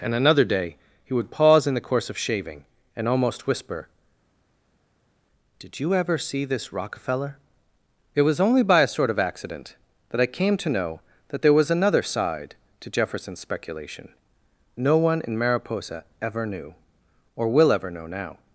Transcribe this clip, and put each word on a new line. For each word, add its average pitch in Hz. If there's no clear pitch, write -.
And 117
another 143
day 92
he -
would 120
pause 156
in 135
the 120
course 120
of -
shaving, 82
and 110
almost 123
whisper: 90
"Did -
you 170
ever 175
see 139
this 131
Rockefeller?" 131
It 147
was 151
only 240
by 185
a 131
sort 127
of 104
accident 87
that 117
I 127
came 196
to 160
know 90
that -
there 147
was 147
another 170
side 80
to 95
Jefferson's 104
speculation -
no 139
one 160
in 113
Mariposa 117
ever 113
knew, 82
or 117
will 139
ever 95
know 82
now. 90